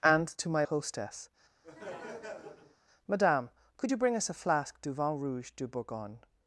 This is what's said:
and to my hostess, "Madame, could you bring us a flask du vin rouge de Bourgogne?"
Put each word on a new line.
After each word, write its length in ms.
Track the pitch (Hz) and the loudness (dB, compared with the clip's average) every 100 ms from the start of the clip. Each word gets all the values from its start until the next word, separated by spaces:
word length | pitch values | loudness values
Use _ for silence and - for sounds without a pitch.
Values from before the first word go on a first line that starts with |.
and 240 | 156 156 165 | 8 6 4
to 220 | - 170 | -4 0
my 160 | 156 | 2
hostess, 640 | 147 151 - - 101 - - _ _ _ 160 156 - 262 226 233 214 - - - - _ _ _ - | 2 0 -2 -6 -8 -10 -18 _ _ _ -20 -14 -12 -10 -10 -10 -10 -12 -14 -18 -20 _ _ _ -4
"Madame, 440 | 196 190 143 120 _ _ - | 4 6 4 0 _ _ -6
could 160 | 247 | -2
you 60 | 254 | 2
bring 200 | 247 226 | 2 2
us 140 | - | -2
a 40 | |
flask 460 | 165 180 151 139 - | -2 2 2 2 -8
du 100 | 147 | -8
vin 260 | 135 147 151 | 0 0 0
rouge 340 | 139 127 123 - | -2 -4 -8 -8
de 100 | 127 | -6
Bourgogne?" 520 | 123 113 113 104 113 _ _ | -6 -6 -8 -8 -12 _ _